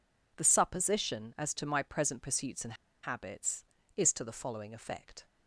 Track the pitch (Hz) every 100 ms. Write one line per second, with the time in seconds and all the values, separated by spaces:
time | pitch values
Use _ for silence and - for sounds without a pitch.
0 | _ _ _ - 160 - 180 190 - 208
1 | - 113 110 - 147 - 147 143 135 -
2 | 147 120 - - 135 - - 113 _ _
3 | - 123 - 98 - - _ _ _ -
4 | 165 - 117 - 135 110 104 110 - -
5 | - - - _